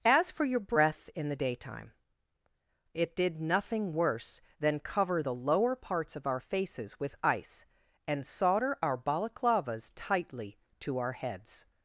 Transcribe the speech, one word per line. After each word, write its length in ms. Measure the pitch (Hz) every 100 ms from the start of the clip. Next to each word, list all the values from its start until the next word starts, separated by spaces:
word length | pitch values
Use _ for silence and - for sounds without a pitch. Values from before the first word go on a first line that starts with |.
As 280 | 226 277 359
for 140 | -
your 140 | 285 254
breath 500 | 196 233 156 - -
in 140 | - 147
the 60 |
daytime 580 | 143 131 123 131 110 110 _ _ _ _ _ _ _ _ _ _
it 220 | 160 170
did 240 | - 180 160
nothing 540 | 160 185 - 220 202
worse 480 | 156 165 113 - - _ _
than 200 | 151 147
cover 420 | - 208 185 175
the 140 | 139
lower 420 | 123 131 175 240 254
parts 400 | - 175 156 147
of 100 | 139
our 140 | 127
faces 640 | - 190 190 - 104 -
with 160 | 143 -
ice 420 | 160 120 - - - _ _ _ -
and 200 | 143 131
solder 520 | - 185 196 262 -
our 140 | 156 127
balaclavas 960 | 143 156 226 - 240 220 135 113 - -
tightly 600 | - 190 170 123 104 - _ _
to 180 | - 127
our 160 | 123
heads. 520 | 127 127 95 - - - _